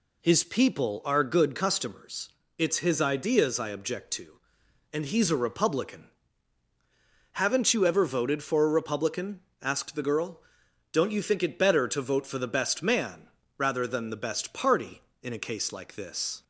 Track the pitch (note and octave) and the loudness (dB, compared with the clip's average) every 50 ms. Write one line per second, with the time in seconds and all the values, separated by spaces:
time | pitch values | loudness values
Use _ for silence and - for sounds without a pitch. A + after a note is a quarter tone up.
0 | _ _ _ _ _ E3+ E3+ D#3 - - - - C4 B3+ - C#3 C3 G#2+ G#2 - | _ _ _ _ _ 4 4 4 2 0 2 4 4 4 4 0 -2 -2 -2 -4
1 | - D3 C#3 D3 C#3+ B2 C3+ F3 D#3 C#3+ B2+ - F#3 G3 - - - A#2 F2 - | -2 0 2 2 2 2 4 2 2 2 2 -2 0 0 0 -2 -4 -6 -8 -12
2 | - - - - - - _ _ _ _ _ - E3 D3+ - - - F3 D#3+ C3+ | -18 -14 -12 -12 -12 -14 _ _ _ _ _ -4 -2 -2 -2 -2 0 0 0 2
3 | D#3 C#3 C#3 C3+ B2+ G#3 B3+ A3+ D#3 C3 A2+ - A2+ G#2+ G2+ G2 G2 - B2 G2+ | 0 0 0 -2 -2 2 4 4 4 2 0 -4 -4 -6 -6 -8 -6 -6 -6 -6
4 | - _ - - F2+ D#2 D2+ _ _ _ _ _ _ _ _ _ _ _ - D#3 | -6 _ -8 -8 -8 -16 -20 _ _ _ _ _ _ _ _ _ _ _ -8 -6
5 | D3+ C3+ F3+ A#3 A3 D#3 E3 B2+ A#2+ A2+ - - G3+ A3+ D3 B2+ G2+ - - E2+ | -6 0 2 2 2 2 2 0 0 -2 0 0 0 2 2 -2 -4 -6 -12 -18
6 | C#2 - _ _ _ _ _ _ _ _ _ _ _ _ _ _ _ _ _ _ | -20 -20 _ _ _ _ _ _ _ _ _ _ _ _ _ _ _ _ _ _
7 | _ _ _ _ _ _ _ - F#3+ G#3 A#3 C4 A3+ - - A3+ F#3+ F3 E3 G3 | _ _ _ _ _ _ _ 0 2 2 4 2 2 2 2 4 4 4 4 4
8 | F#3 C3+ B2+ B2+ A#2+ B2+ D3+ D3+ - - D#3+ D3+ D3+ D#3 D3+ D#3+ D#3 - D3+ C#3 | 2 2 0 0 0 0 -2 -4 -2 0 2 4 4 4 4 2 2 0 -2 0
9 | D#3 D#3 D#3 F#3 F3+ G3+ G#3 F3+ _ _ _ _ - C3 C#3 - - - - D3+ | 0 0 0 -2 -6 -6 -8 -12 _ _ _ _ -4 -2 -2 -2 -4 -6 -6 -4
10 | C3+ C#3+ C#3+ D#3 E3+ F#3+ F3 - _ _ _ _ _ _ _ _ _ _ - D#3 | -2 0 0 0 -2 -4 -8 -18 _ _ _ _ _ _ _ _ _ _ 2 2
11 | F3 G#3+ G#3 G#3 - - G#3 F#3+ F#3 D#3+ - - F#3 G3 F3+ D3 B2+ A2+ - D3 | 2 4 0 -2 0 0 0 2 2 -2 2 2 4 6 6 4 4 2 -2 -4
12 | C3 B2+ C#3 C3+ - - - C3 B2+ A#2 A#2 C3+ B2 - - - D3+ G3 B3 G3+ | -2 0 -2 -2 -2 -2 -4 -4 -4 -2 -2 -2 -2 -2 -4 -2 0 0 0 0
13 | C3+ G2+ F2 D#2+ - _ _ _ _ _ _ - C#3 C3+ B2+ B2+ B2 A#2 A#2+ A#2+ | -2 -6 -10 -14 -20 _ _ _ _ _ _ -2 -2 0 0 0 -2 -2 -2 -4
14 | A2+ A2 A2+ G#2+ A#2+ A2+ G#2 - - - - - - C4+ B3 D#3+ A2 F#2 F2 - | -4 -6 -6 -6 -6 -6 -4 -6 -8 -8 -8 -2 2 4 4 2 2 -8 -12 -20
15 | _ _ _ _ - B2+ A#2 G#2 - - A#2 G2 - - G#2 F#2+ F2+ - - - | _ _ _ _ -10 -8 -8 -6 -6 -6 -4 -4 -4 -6 -6 -10 -12 -12 -12 -12
16 | G2 E2+ D2+ - - - - - _ | -12 -10 -8 -6 -6 -6 -8 -10 _